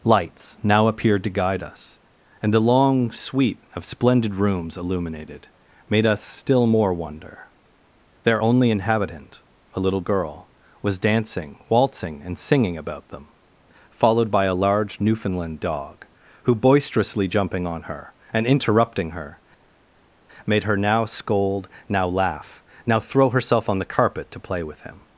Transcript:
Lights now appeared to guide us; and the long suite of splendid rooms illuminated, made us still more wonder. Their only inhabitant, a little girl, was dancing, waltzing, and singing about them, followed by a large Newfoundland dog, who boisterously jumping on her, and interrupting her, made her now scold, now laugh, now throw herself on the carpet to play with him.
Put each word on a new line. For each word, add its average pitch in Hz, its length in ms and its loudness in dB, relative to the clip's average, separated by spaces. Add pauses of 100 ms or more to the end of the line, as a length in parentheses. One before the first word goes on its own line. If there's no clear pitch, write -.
Lights 101 600 0
now 107 240 4
appeared 110 380 0
to 110 40 -2
guide 95 320 -2
us; - 380 -16 (420)
and 107 100 0
the 110 80 4
long 127 520 2
suite - 520 -2 (120)
of 85 100 -8
splendid 120 480 2
rooms 95 420 -2
illuminated, 82 760 -8 (380)
made 110 200 4
us 107 160 0
still - 420 0
more 110 260 2
wonder. 82 600 -10 (720)
Their 113 180 2
only 120 320 2
inhabitant, 101 720 -4 (300)
a 95 80 -4
little 95 180 0
girl, 87 520 -4 (320)
was 98 160 -2
dancing, 107 720 -2
waltzing, 113 540 0
and 90 160 -8
singing 107 380 0
about 76 320 -12
them, - 260 -18 (560)
followed 113 400 2
by 98 140 2
a 95 100 2
large 101 460 0
Newfoundland 92 580 -2
dog, 76 480 -8 (380)
who 123 100 4
boisterously 113 720 2
jumping 90 400 -2
on 82 160 -8
her, 73 320 -14 (180)
and 113 140 0
interrupting 110 640 2
her, 78 300 -12 (1040)
made 107 200 2
her 104 120 0
now 107 300 2
scold, 98 640 -2 (200)
now 95 200 0
laugh, 90 560 -4 (220)
now 113 140 2
throw 131 300 2
herself 117 400 0
on 95 80 0
the 95 80 -4
carpet - 460 -2
to 98 80 -14
play 90 240 -6
with 76 180 -12
him. 80 220 -20 (140)